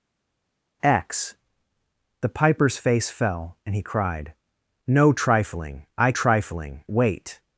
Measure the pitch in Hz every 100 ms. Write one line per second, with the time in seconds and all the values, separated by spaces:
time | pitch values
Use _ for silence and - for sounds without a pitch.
0 | _ _ _ _ _ _ _ _ 143 113
1 | - - - - _ _ _ _ _ _
2 | _ _ 123 - 156 156 139 - 131 120
3 | - - 113 87 85 - - 101 - 113
4 | 95 80 76 - _ _ _ _ - 139
5 | 151 135 - 113 101 85 76 69 - -
6 | 123 123 127 110 - 85 73 69 - 104
7 | 120 90 - - _